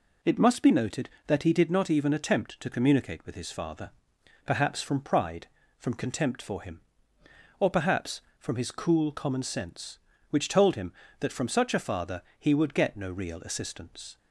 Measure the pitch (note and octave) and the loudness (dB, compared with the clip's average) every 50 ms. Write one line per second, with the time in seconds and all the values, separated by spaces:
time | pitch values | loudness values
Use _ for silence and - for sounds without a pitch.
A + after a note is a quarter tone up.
0 | _ _ _ _ _ E3+ - - G3 B3 A#3+ - - C#4+ G#3+ C3+ A2+ G2+ - - | _ _ _ _ _ 0 2 6 4 4 4 6 6 6 6 6 2 0 -4 -6
1 | B2 - - _ _ - D3+ C#3 - E3 E3 F3 E3+ D#3 F3 F#3+ F#3+ F#3 D#3+ D3 | -8 -8 -12 _ _ 0 0 2 4 4 4 4 4 4 2 0 2 2 2 2
2 | C#3 C#3+ D3 D#3 - - G#3+ C3+ B2 - - _ - A#2+ - A#2+ B2 C#3 C#3+ C3 | 2 2 0 0 0 0 0 0 0 -6 -14 _ -10 -6 -2 2 4 6 6 4
3 | - - E2+ D#2+ - - - - E2 - - - E2+ D#2+ D#2 - G2 - _ _ | 2 -2 -12 -10 -10 -14 -12 -10 -12 -10 -8 -8 -8 -8 -8 -12 -14 -14 _ _
4 | _ _ _ _ _ _ _ _ _ - - A2 C#3+ - - - - - C#3+ C3+ | _ _ _ _ _ _ _ _ _ -2 0 2 2 0 -2 -6 -4 -2 -4 -4
5 | - - - D3+ G2 E2 E2 E2+ - _ _ _ _ _ _ _ - C3 A#2 - | 0 0 0 0 0 0 -8 -12 -14 _ _ _ _ _ _ _ -6 -4 -4 -4
6 | - B2 - - D#3+ C3 - - - - G2+ F2 - F#2+ E2+ E2+ _ _ _ _ | -6 -6 -2 -2 -2 -2 -2 -6 -8 -8 -8 -8 -8 -12 -14 -14 _ _ _ _
7 | _ _ _ _ _ - - - - _ _ _ G3+ F3+ - F3+ C#3 F#3 - - | _ _ _ _ _ -20 -20 -20 -20 _ _ _ 0 2 2 2 2 2 0 0
8 | - - - - _ _ _ _ - - A#2 A2+ A#2+ - - - - E3+ E3+ D#3+ | -2 -6 -12 -14 _ _ _ _ -6 -4 -4 -2 -4 -6 -6 -4 2 2 2 4
9 | D#3 D3+ C#3+ - - C#3+ C3 C3 B2+ - - C3+ F#2+ F2 - - - - - _ | 2 -2 -4 -4 -4 -2 -2 -2 -4 -4 -6 -6 -8 -8 -12 -14 -16 -16 -16 _
10 | _ _ _ _ _ _ - C#3+ - - - F#3 G3+ F#3+ - A2+ F#2 F2 _ - | _ _ _ _ _ _ -2 -2 0 2 4 6 6 6 4 -2 -8 -8 _ -16
11 | - - _ _ - C3 - - C3 A2+ - A#3+ B3 B3 - F#3 - - G#2+ F2+ | -20 -20 _ _ -6 -6 -2 -4 -4 0 2 0 0 2 0 -4 -2 -2 -4 -4
12 | E2+ F2+ F#2 F2 _ _ _ _ - D3+ D3 C#3+ D#3+ C#3+ - - D#3 - - G#2 | -4 -6 -8 -10 _ _ _ _ 2 2 4 4 2 0 2 0 0 0 0 -6
13 | G2 F#2 F2+ F#2+ F#2+ E2+ E2 E2+ - - - - G2+ - - - F2 E2+ _ - | -8 -8 -6 -6 -6 -6 -8 -10 -10 -8 -8 -8 -8 -8 -10 -14 -18 -18 _ -18
14 | - - - _ _ _ | -18 -18 -18 _ _ _